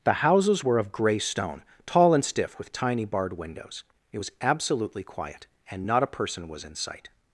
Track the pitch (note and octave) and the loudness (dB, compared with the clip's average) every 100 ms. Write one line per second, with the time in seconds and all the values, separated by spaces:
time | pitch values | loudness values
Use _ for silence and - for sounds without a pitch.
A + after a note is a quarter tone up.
0 | - - D3+ G3 G3 G3 C3 A#2 G#2 - | 2 2 4 4 4 0 2 0 0 0
1 | A2 G#2+ - - F#2 C#2+ _ _ - F3 | 2 2 -2 -4 -4 -8 _ _ 2 6
2 | F3 D#3 - - F2 - G2+ - B2+ A#2+ | 8 6 2 -2 -2 -6 -12 -4 -2 -2
3 | G#2+ G2+ F#2+ F2 E2 D#2 - - - _ | -2 -2 -2 -6 -10 -12 -14 -16 -18 _
4 | _ G#2+ G2+ _ B2 D#3+ - A2+ G#2+ G2+ | _ -10 -10 _ 0 0 0 -2 -2 -6
5 | F#2 - D2+ - - _ - F#2+ G2 A#2+ | -10 -10 -10 -10 -20 _ -12 -8 0 2
6 | C3+ - G2+ - E2+ D2+ D2+ D#2 - D#2 | 2 -2 -6 -6 -10 -12 -14 -10 -10 -10
7 | - _ _ | -16 _ _